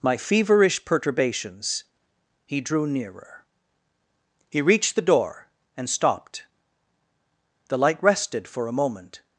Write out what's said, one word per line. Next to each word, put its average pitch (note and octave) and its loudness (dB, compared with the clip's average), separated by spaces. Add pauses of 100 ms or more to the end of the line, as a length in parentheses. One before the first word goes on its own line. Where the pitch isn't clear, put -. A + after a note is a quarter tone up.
My B2+ 0
feverish G#3 2
perturbations B2 -2 (600)
he C#3+ -6
drew D3+ -2
nearer. A2+ -8 (1040)
He D3 -2
reached G3+ 2
the G3 0
door, B2+ 0 (300)
and B2+ -8
stopped. - -2 (1200)
The C3 -2
light D3+ 2
rested F#3 0
for A#2+ -6
a A#2 -8
moment. A#2 -4 (200)